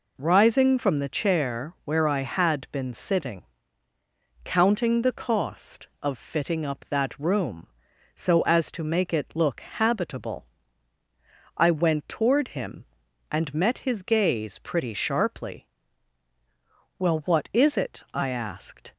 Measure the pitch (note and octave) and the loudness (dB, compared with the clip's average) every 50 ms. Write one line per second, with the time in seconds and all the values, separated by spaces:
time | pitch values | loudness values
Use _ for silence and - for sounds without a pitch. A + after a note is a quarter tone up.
0 | _ _ _ - C3 D#3+ F3+ G3 G#3+ A#3 A3 C4+ C4 C4 C4 B3 - G#3 D#3 C#3+ | _ _ _ -6 0 4 6 6 6 6 6 4 4 4 2 2 2 2 2 2
1 | C#3 C#3 - - - G#3 F#3 E3 C#3+ B2+ A#2 A#2 C3 D#3+ - _ _ - D#3 D#3+ | -2 -2 -4 -2 0 2 2 2 0 -2 -2 -4 -6 -8 -12 _ _ -2 0 2
2 | D#3+ D3+ C#3+ C3+ C3+ B2+ - F#3 F3+ E3+ D#3 C#3 - _ - C#3 C3 B2+ A#2 - | 2 2 2 0 -2 -4 0 0 2 2 2 -2 -4 _ -6 -4 -4 -4 -6 -8
3 | - - G3 F3+ - C3 G#2 F2+ - _ _ _ _ _ _ _ _ _ _ _ | -4 -2 -2 -2 -2 -4 -8 -10 -14 _ _ _ _ _ _ _ _ _ _ _
4 | _ _ _ _ _ _ _ _ - - - F3+ F3+ G3 G#3 - A#3+ A#3 A#3 A#3 | _ _ _ _ _ _ _ _ -12 -4 2 4 4 4 4 2 0 0 0 2
5 | A3+ B3+ - - - - A#3 G#3 D3 G2+ G2 - - - - - - _ _ _ | 0 0 -2 -2 -4 -2 0 0 0 -4 -6 -12 -16 -16 -16 -16 -16 _ _ _
6 | - D3 C3+ - - - - D#3 C#3 - E3 D#3+ D#3 C#3 C#3 - - _ D3+ C#3+ | -4 -4 -4 -4 -12 -6 -4 -4 -2 -2 -2 -2 -2 -4 -6 -8 -6 _ 0 0
7 | C#3 C3 - - C#3+ E3+ G3 G#3 F3+ B2 F2+ E2+ - _ _ _ _ _ _ _ | 0 -2 -4 -4 -2 0 0 0 0 -2 -6 -10 -14 _ _ _ _ _ _ _
8 | _ _ _ - - - E3+ E3+ - D3 E3+ E3+ D#3+ - - - D#3 D3+ D#3+ F3+ | _ _ _ -4 2 4 4 4 4 4 2 2 2 0 -6 -4 -4 -2 0 -2
9 | F#3 - - D3+ - _ - D#3+ E3 D3 - - - - - - A3 A3+ A#3+ - | 0 0 -2 -2 -2 _ 0 2 2 2 0 -4 -18 -16 -4 0 0 0 2 0
10 | - - - B2 G#2 A#2 F#2+ - - _ _ _ _ _ _ _ _ _ _ _ | -4 -6 -6 -6 -6 -6 -8 -8 -10 _ _ _ _ _ _ _ _ _ _ _
11 | _ _ _ _ _ _ _ - _ - _ - E3 F3 E3+ D3 E3+ E3 D#3 D3+ | _ _ _ _ _ _ _ -20 _ -16 _ 2 2 2 4 2 2 2 2 0
12 | - - - - A3 A#3+ C#4 D4 C4+ - - C#3 A2+ F#2+ - - A#2+ _ _ _ | -2 -8 -4 0 2 2 2 2 0 -4 -6 -6 -6 -6 -8 -12 -18 _ _ _
13 | _ _ _ _ _ _ - D#3 D#3+ C#3 B2 D#3 F3 A3 B3+ - - C4+ A#3+ G3+ | _ _ _ _ _ _ -2 -2 -2 -2 0 0 0 0 0 0 -4 -4 -4 -4
14 | F3+ - A3+ A3 G#3 F3 B2+ A2 G#2+ G#2 - - _ - - E3+ C#3 A#2+ G#2 - | -2 0 0 2 2 2 0 0 -4 -6 -10 -12 _ -4 -4 -2 -2 -2 -4 -4
15 | - - C#3 D3 G3 A3+ _ - B2 G#2 - B2 _ _ _ _ _ _ _ _ | -4 -2 0 0 0 0 _ -8 -10 -10 -10 -14 _ _ _ _ _ _ _ _
16 | _ _ _ _ _ _ _ _ _ _ _ _ _ _ _ _ _ _ _ _ | _ _ _ _ _ _ _ _ _ _ _ _ _ _ _ _ _ _ _ _
17 | F#3 F3 E3 D#3 D3+ - E3+ D3+ - - - A3+ C#4 D4+ - G#3+ D3 - - - | 0 2 2 0 2 2 2 2 0 0 2 4 4 4 2 0 -4 -4 -8 -16
18 | - _ - C#3 C#3 C3+ B2+ A#2+ A2+ G#2 F2 - - - - - _ - _ | -20 _ -4 -4 -2 -2 -2 -4 -4 -6 -8 -10 -14 -18 -18 -18 _ -20 _